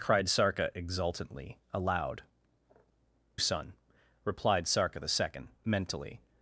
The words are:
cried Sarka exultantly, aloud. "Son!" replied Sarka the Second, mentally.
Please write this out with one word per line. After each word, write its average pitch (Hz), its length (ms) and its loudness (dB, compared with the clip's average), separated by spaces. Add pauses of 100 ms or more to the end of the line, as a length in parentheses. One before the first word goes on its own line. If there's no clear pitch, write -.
cried 98 260 4
Sarka 98 480 2
exultantly, 87 840 -4 (140)
aloud. 90 500 -2 (1160)
"Son!" 78 360 -2 (500)
replied 95 420 2
Sarka - 320 2
the - 100 -8
Second, 69 420 -2 (140)
mentally. 98 560 -2 (220)